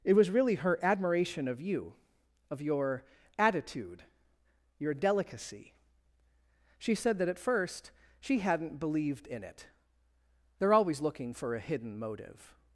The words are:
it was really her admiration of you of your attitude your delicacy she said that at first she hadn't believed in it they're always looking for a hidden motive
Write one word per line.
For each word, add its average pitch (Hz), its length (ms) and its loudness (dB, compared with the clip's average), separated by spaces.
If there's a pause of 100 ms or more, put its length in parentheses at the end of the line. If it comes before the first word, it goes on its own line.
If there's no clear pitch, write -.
it 190 100 4
was 202 160 8
really 240 260 4
her 175 280 0
admiration 175 640 0
of 127 140 -6
you 151 340 -6 (540)
of 143 120 -8
your 139 440 -2 (320)
attitude 143 680 -2 (760)
your 151 140 0
delicacy 156 800 -2 (1040)
she 226 160 2
said 220 240 0
that 175 100 2
at 180 80 -4
first - 540 -2 (280)
she 269 200 0
hadn't 165 400 0
believed 151 480 -2
in 113 160 -8
it - 240 -18 (920)
they're 196 160 4
always 180 280 4
looking 139 340 -4
for 120 180 -4
a 113 60 -2
hidden 113 400 -6
motive - 560 -10 (200)